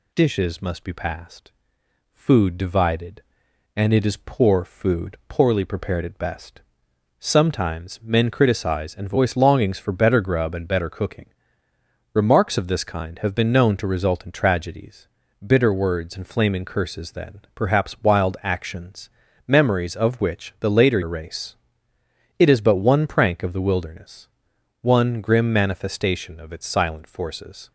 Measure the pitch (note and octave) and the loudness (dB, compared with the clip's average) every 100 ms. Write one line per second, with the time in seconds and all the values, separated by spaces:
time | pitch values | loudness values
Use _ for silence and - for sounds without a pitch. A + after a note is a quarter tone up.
0 | _ - D#3+ - F2+ D#2+ F#2 F2 - F2+ | _ 0 0 2 -4 -4 -8 -8 -10 -8
1 | E2+ E2 E2+ - _ _ _ _ _ _ | -8 -8 -14 -20 _ _ _ _ _ _
2 | _ _ - B2+ F#2+ F2 F#2 F#2+ F2 E2 | _ _ 2 4 4 -2 -2 2 0 -2
3 | E2+ - _ _ _ _ _ - G#2+ A2 | -8 -18 _ _ _ _ _ -2 2 2
4 | G#2 - - - A#2 F#2+ F2 _ G2 E2+ | 2 -4 -14 2 2 4 -2 _ -2 -2
5 | F2+ - _ - B2+ G#2+ F#2 F#2+ - F2 | -4 -14 _ 0 2 2 -2 -6 -4 -4
6 | F2 - E2+ E2 - _ _ _ _ _ | -6 -8 -8 -8 -20 _ _ _ _ _
7 | _ _ - D3+ D#3+ - F2 D#2+ F2 - | _ _ 0 2 2 0 -4 -6 -14 -18
8 | A2 A2+ A#2 - C3+ A2+ E2+ D#2 D#2 - | 0 0 0 2 2 2 -2 -4 -6 -10
9 | G2+ G2+ B2+ B2+ C3+ C#3 G2 F#2 - F#2 | -4 0 0 4 4 4 0 -2 -8 2
10 | A2 A#2+ F#2+ E2+ D#2+ E2+ E2+ F#2+ E2 - | 2 2 0 -4 -4 -6 -4 -4 -4 -6
11 | G2+ - - _ _ _ _ _ _ _ | -6 -6 -20 _ _ _ _ _ _ _
12 | _ G#2+ G#2 D3+ G#3 - F2+ F#2 - E2+ | _ 0 4 4 4 -4 -2 -4 -4 -10
13 | D#2+ E2+ G#2+ G2+ A2+ C3 A#2 G2 G2 F#2 | -10 -6 -4 0 2 4 4 2 -2 0
14 | F#2+ F2+ - - G2 F2+ E2 D#2 - - | 0 -2 -6 -2 0 0 -4 -14 -18 -20
15 | _ _ _ _ G2+ C3 A#2+ F#2+ F#2+ F2 | _ _ _ _ 0 4 4 2 -2 -2
16 | E2+ - F#2+ - G#2+ F#2+ F#2 G#2 F2 - | -6 -12 -6 0 0 0 -4 -4 -4 -6
17 | F2 F2 E2+ G2 _ - G2+ G#2 - - | -12 -12 -14 -16 _ -8 0 0 0 -2
18 | G#2 G2+ F#2+ F2+ G2 F2+ - F2 F2 - | 2 4 2 -2 -6 -6 -8 -12 -14 -20
19 | - _ _ _ - C#3+ C#3 F#2+ F2 F#2+ | -20 _ _ _ 2 2 4 0 -4 -2
20 | A2+ B2 F#2+ E2+ - _ G#2+ G#2 C3+ A2+ | -2 0 -4 -4 -16 _ 0 4 4 4
21 | E2 E2 D#2+ - - _ _ _ _ _ | -2 -8 -10 -14 -16 _ _ _ _ _
22 | _ _ _ _ E3 B2 G#2+ F#2+ G#2 C#3+ | _ _ _ _ 4 6 4 4 4 2
23 | D#3 - G#2+ F2 F#2+ F#2 F#2+ F#2 E2 E2 | 2 0 0 0 -6 -2 0 -2 -4 -16
24 | - - _ _ _ _ _ _ A#2+ B2 | -20 -20 _ _ _ _ _ _ 2 4
25 | B2 A#2 G2+ A2+ A#2 G#2+ G2 F#2 G2 - | 2 -2 2 2 4 2 0 -2 -8 -4
26 | G2 F2+ - D#2+ E2 E2 - G2 E2+ D#2+ | -2 -2 -8 -16 -14 -14 -4 0 0 -4
27 | - - E2+ - - - - | -14 -10 -10 -10 -18 -20 -20